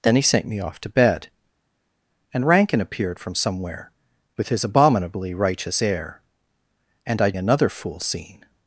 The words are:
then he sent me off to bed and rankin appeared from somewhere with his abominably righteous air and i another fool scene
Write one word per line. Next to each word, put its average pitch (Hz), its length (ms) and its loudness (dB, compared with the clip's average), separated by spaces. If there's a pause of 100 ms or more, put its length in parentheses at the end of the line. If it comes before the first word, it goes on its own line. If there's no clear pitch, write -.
then 113 120 4
he 135 60 4
sent - 240 2
me 104 140 -6
off 87 220 -8
to - 80 -10
bed 110 380 2 (1040)
and 127 120 0
rankin 175 360 4
appeared 92 380 -6
from 90 160 -10
somewhere 92 560 -6 (460)
with 110 120 -4
his 113 140 0
abominably 98 720 2
righteous 92 480 -2
air 85 400 -4 (840)
and 110 160 -2
i 101 160 4
another 117 320 2
fool 82 300 -8
scene - 460 -10 (220)